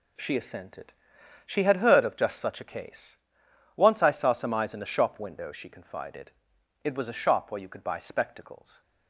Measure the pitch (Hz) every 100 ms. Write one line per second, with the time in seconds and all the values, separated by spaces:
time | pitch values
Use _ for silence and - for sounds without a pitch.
0 | _ - - 98 - 104 92 - - _
1 | _ _ - - - - 190 180 233 165
2 | 117 - 113 - 113 - - 110 82 -
3 | - - _ _ _ _ _ - 208 220
4 | 156 - 135 120 127 113 110 107 101 -
5 | 117 - 104 82 80 73 92 - - 80
6 | 69 69 65 _ _ _ _ _ 151 131
7 | 117 - - 117 - 104 92 104 92 85
8 | - - - - - - - - _ _